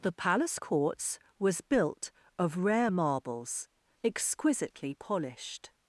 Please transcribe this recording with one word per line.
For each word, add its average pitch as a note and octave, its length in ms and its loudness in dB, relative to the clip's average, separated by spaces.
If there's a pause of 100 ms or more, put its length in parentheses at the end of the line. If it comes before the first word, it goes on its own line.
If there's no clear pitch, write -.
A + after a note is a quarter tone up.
The F#3+ 100 0
palace G3 460 0
courts - 640 -2 (200)
was F#3+ 200 2
built - 520 0 (260)
of E3+ 180 0
rare G#3+ 340 2
marbles, C3+ 800 -2 (360)
exquisitely - 880 -2
polished. - 800 -6 (180)